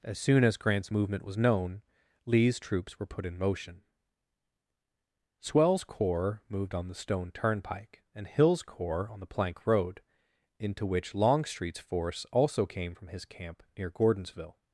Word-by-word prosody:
As 105 -4 -8
soon 135 +5 +6
as 110 -4 +5
Grant's 100 -2 0
movement 100 -2 -1
was 100 0 -10
known, 105 -4 +2 0.4
Lee's 120 +1 +4
troops 95 -1 -5
were 105 - -6
put 100 -1 -9
in 90 -1 -7
motion. 95 -1 -3 1.6
Swell's 175 +5 +4
corps 95 +4 -2
moved 100 -2 -5
on 90 -1 -4
the 90 - -11
Stone 90 -3 -4
Turnpike, 110 -1 -4
and 105 -2 -11
Hill's 160 - +5
corps 95 +3 -5
on 110 -2 -15
the 95 - -12
plank 95 -3 -4
road, 100 -5 +2 0.6
into 105 0 -4
which 90 -1 -2
Longstreet's 105 - +2
force 85 -1 -4
also - - +3
came 85 -2 -7
from 95 +1 -18
his 90 +1 -10
camp 85 -2 -14
near 95 -4 -6
Gordonsville. 105 -2 0
100 Hz, 155 wpm, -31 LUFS, 90-110 Hz, 1.6 s, soon